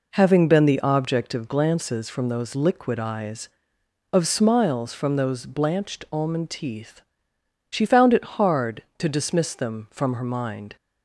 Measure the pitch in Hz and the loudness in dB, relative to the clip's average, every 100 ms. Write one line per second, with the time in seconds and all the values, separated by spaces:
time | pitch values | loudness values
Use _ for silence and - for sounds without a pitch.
0 | _ - 190 185 160 156 147 135 139 139 | _ 2 6 6 6 6 6 4 2 0
1 | 127 123 - 123 113 143 156 165 - 113 | 2 -2 -2 -8 -4 0 0 0 -4 -6
2 | 110 - 123 120 120 135 151 - - 117 | -6 -4 -4 -4 -6 -2 -2 -2 -6 -4
3 | 113 110 107 110 - _ _ _ _ _ | -4 -6 -8 -10 -16 _ _ _ _ _
4 | _ 190 165 - 214 240 202 123 117 - | _ 0 0 2 4 4 2 0 -6 -4
5 | 143 143 131 127 127 139 151 185 202 - | -2 0 -2 -4 -8 -2 -2 -2 -6 -12
6 | - 156 156 165 165 - 143 107 110 - | -8 -6 -4 -4 -8 -8 -8 -10 -14 -20
7 | _ _ _ _ _ _ _ - 214 247 | _ _ _ _ _ _ _ -4 4 6
8 | 254 233 - - 196 147 117 110 _ _ | 6 4 0 0 0 2 -2 -8 _ _
9 | 165 147 - 175 156 - 120 110 110 - | -2 -2 -2 -2 -2 -4 -6 -6 -12 -4
10 | 135 120 123 123 120 104 104 - _ _ | -4 -2 -6 -4 -6 -8 -14 -18 _ _